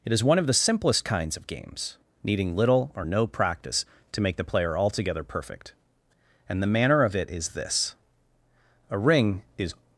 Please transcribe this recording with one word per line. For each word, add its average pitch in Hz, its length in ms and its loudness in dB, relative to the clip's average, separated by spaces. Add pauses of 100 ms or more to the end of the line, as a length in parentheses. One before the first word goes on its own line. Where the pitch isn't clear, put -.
It 113 80 -2
is 110 120 2
one 156 160 6
of 165 80 0
the 135 60 2
simplest 214 520 2
kinds 80 320 -2
of 85 100 -16
games, - 500 -12 (260)
needing 95 320 -2
little 123 400 2
or 90 100 -6
no 101 240 0
practice - 580 -2 (280)
to - 80 -2
make 95 160 0
the 92 80 -4
player 85 320 0
altogether 90 480 -2
perfect; - 480 -12 (720)
and 95 160 -2
the 101 100 2
manner 131 300 4
of 101 140 0
it 85 120 -2
is 85 200 -6
this. - 480 -4 (920)
A - 80 -2
ring 107 460 2 (140)
is 90 180 -4 (240)